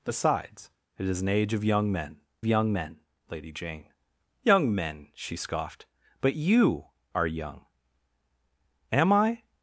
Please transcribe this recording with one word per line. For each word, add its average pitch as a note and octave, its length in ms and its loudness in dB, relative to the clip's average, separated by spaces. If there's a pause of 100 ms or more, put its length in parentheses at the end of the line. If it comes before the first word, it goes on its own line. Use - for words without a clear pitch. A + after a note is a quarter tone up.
Besides, - 680 -2 (260)
it G2 100 -4
is F#2 140 -2
an F#2+ 80 0
age G#2 240 2
of G#2+ 100 -2
young G#2 280 2
men D2+ 300 -6 (240)
young A2 260 2
men, D#2 280 -4 (280)
Lady D#2+ 220 -10
Jane." D#2 400 -12 (520)
"Young F3 300 4
men!" D#2 400 -4
she - 220 -10
scoffed. - 520 -8 (340)
"But C3+ 160 0
you D#3+ 540 2 (220)
are E2+ 140 0
young." D#2 380 -8 (1300)
"Am D#3+ 180 4
I?" A3 320 2 (200)